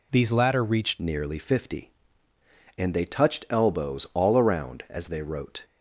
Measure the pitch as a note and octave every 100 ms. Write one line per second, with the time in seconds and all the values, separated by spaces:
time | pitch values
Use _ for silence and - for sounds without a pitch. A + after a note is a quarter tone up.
0 | _ B2+ A2+ A#2 B2+ C3 A2 A2+ G#2+ -
1 | E2 D2 D2 D2+ - B2+ - D#2 - _
2 | _ _ _ _ _ _ _ - F#2 F2
3 | F2 - D3+ - - A2+ A2+ E2 C#2+ C#2
4 | - F2 F#2+ B2 A2+ E2+ C2 B1+ - -
5 | E2 D#2+ D2+ D2+ C#2 - - _